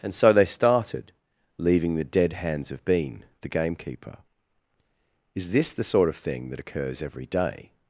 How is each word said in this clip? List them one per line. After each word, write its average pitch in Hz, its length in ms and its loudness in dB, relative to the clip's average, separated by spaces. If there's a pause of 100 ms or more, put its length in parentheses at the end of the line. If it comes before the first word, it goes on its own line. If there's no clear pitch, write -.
And 98 120 -8
so 110 200 6
they 104 120 8
started, 120 680 0 (460)
leaving 85 380 2
the 80 80 -2
dead 85 300 0
hands 78 380 -6
of 67 160 -10
Bean 73 400 -2 (180)
the - 60 -12
gamekeeper. 82 720 -6 (1160)
"Is 92 160 -6
this 139 220 2
the - 120 -6
sort 90 260 4
of 78 60 -8
thing 64 340 -8
that 65 100 -10
occurs 67 420 -8
every 65 240 -10
day?" 73 440 -4 (200)